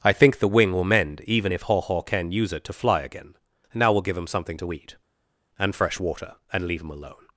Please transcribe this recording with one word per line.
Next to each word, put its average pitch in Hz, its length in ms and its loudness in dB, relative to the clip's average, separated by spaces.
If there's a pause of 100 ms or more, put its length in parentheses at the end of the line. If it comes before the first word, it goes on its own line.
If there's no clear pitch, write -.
"I 104 100 4
think 139 260 6
the 107 80 2
wing 101 240 4
will 92 120 0
mend, 90 380 0
even 104 320 -2
if 87 120 -4
Haw 101 180 0
Haw 87 220 -2
can 87 280 -4
use 104 220 -2
it 78 120 -8
to 101 80 -10
fly 98 280 0
again. - 340 -16 (380)
Now 117 180 4
we'll 104 100 4
give 92 160 -4
him 87 100 -6
something 85 300 -6
to 87 140 -6
eat, - 240 -12 (640)
and 98 160 0
fresh - 260 -2
water, 85 340 -6 (180)
and 92 140 -4
leave 85 160 -4
him 80 100 -12
alone. 71 460 -16